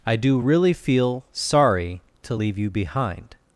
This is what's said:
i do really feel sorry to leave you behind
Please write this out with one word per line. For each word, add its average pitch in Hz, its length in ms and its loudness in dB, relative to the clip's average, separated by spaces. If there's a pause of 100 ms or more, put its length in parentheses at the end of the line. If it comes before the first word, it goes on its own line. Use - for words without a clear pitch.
i 113 100 0
do 127 240 2
really 160 360 2
feel 127 600 0
sorry 92 680 0 (200)
to 123 120 -6
leave 107 260 -2
you 104 100 -2
behind 104 680 -6 (180)